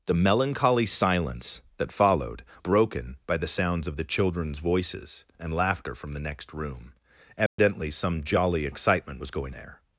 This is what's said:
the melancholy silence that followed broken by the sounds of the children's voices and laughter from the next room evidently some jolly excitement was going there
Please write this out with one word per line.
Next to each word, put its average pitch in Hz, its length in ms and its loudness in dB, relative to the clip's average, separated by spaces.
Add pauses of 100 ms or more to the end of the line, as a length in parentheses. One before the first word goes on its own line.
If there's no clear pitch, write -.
the 90 80 0
melancholy 120 720 4
silence 85 720 2 (160)
that - 140 -4
followed 69 520 2 (120)
broken 90 600 0 (120)
by 87 80 0
the 80 100 -2
sounds 87 400 0
of 76 100 -6
the - 80 -4
children's 85 540 -2
voices 87 680 -2 (140)
and 80 160 -6
laughter 90 400 -2
from 71 200 -10
the 73 120 -6
next - 260 -10
room 67 420 -10 (420)
evidently 101 560 0
some 82 320 -2
jolly 87 420 2
excitement 69 540 -2
was 67 140 -8
going 67 220 -6
there - 320 -16 (160)